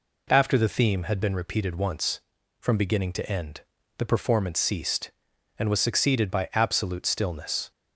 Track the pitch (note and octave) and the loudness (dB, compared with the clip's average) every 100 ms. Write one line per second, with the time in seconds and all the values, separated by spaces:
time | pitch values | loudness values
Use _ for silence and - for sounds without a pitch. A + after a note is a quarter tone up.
0 | _ _ - C3+ C3 B2+ A2 - A#2 G2 | _ _ 2 4 4 2 2 2 2 2
1 | E2+ G2+ G#2 F#2+ F2 A2 F#2+ E2+ F#2+ E2 | 0 0 0 -2 -2 -2 -2 -2 -4 -2
2 | - - _ _ _ _ - G#2+ F#2+ G#2 | -6 -6 _ _ _ _ 0 2 2 0
3 | F#2 F2+ - G2 D2+ - _ _ _ - | 0 -4 -4 -4 -4 -12 _ _ _ -6
4 | A#2 A2+ - A2+ F#2 D#2+ - F#2 - - | 0 2 4 2 2 -2 -2 -2 -4 -6
5 | - _ _ _ _ - A2 G#2 - - | -8 _ _ _ _ -4 0 2 0 0
6 | C#3+ B2+ G2+ G2 F#2 A2 A2+ - F#2+ F2+ | 0 2 2 0 0 0 2 0 -2 -4
7 | - - G2 D#2 - - - _ _ | -4 -2 -2 -4 -6 -8 -8 _ _